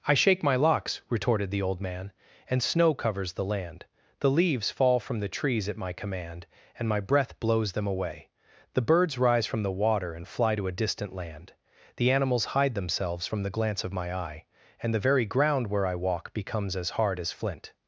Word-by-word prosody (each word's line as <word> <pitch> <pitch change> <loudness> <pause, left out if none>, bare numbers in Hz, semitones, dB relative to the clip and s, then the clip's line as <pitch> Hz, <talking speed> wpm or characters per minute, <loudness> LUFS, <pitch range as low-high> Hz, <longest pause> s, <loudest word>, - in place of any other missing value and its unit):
"I 145 - +5
shake 190 +5 +6
my 140 -4 +3
locks," 155 +5 +2
retorted 105 -4 0
the 100 0 -1
old 95 -1 -2
man, 95 0 -6 0.4
"and 130 -1 +1
snow 165 +5 +4
covers 100 -7 -2
the 95 - -3
land. 90 -4 -5 0.3
The 140 - +4
leaves 145 - +2
fall 125 -2 +4
from 115 0 -5
the 100 -1 -3
trees 115 -7 -1
at - - -4
my 90 -1 -5
command, 90 -3 -7 0.3
and 115 -2 -1
my 105 -1 +2
breath 135 +7 +1
blows 110 -3 +1
them 105 - -2
away. 95 -1 -4 0.4
The 130 - +2
birds 160 +2 +4
rise 120 -2 +4
from 110 +1 -2
the 100 - 0
water 100 -3 0
and 85 +1 -11
fly 110 -3 +1
to 100 -3 -3
a 90 -1 -5
distant 105 -2 -2
land. 85 -3 -10 0.4
The 125 +1 +4
animals 130 -4 +2
hide 140 -2 +2
themselves 85 -2 -2
from 105 -2 -3
the 100 - -3
glance 110 0 -1
of 95 - -6
my 90 -1 -4
eye, 80 -4 -6 0.4
and 115 -1 -1
the 110 - -1
very 130 -2 +4
ground 135 +1 +2
where 100 -1 0
I 90 - -1
walk 90 0 -3
becomes 100 -2 -3
as 90 -1 -2
hard 100 -5 0
as 85 -1 -2
flint." - - -7
105 Hz, 210 wpm, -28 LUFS, 95-125 Hz, 0.4 s, shake